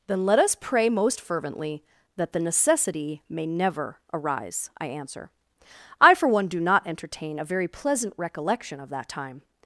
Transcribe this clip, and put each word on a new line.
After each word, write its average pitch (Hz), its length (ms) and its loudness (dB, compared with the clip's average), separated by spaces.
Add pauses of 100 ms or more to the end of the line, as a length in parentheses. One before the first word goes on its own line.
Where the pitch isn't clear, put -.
"Then 190 180 0
let 208 140 6
us 392 200 4
pray 233 300 2
most 220 320 0
fervently 151 640 -6 (340)
that 175 160 -2
the 170 60 -2
necessity 165 880 0
may 160 160 -6
never 165 540 -2 (140)
arise," 135 640 -4
I 160 100 -8
answer. 135 440 -10 (680)
"I 349 160 10
for 339 120 2
one 208 200 4
do 175 120 -4
not 175 280 4
entertain 156 520 -8
a 156 60 -4
very 180 220 -2
pleasant 247 500 -2
recollection 165 600 -4
of 139 100 -14
that 135 180 -6
time." 135 360 -10 (220)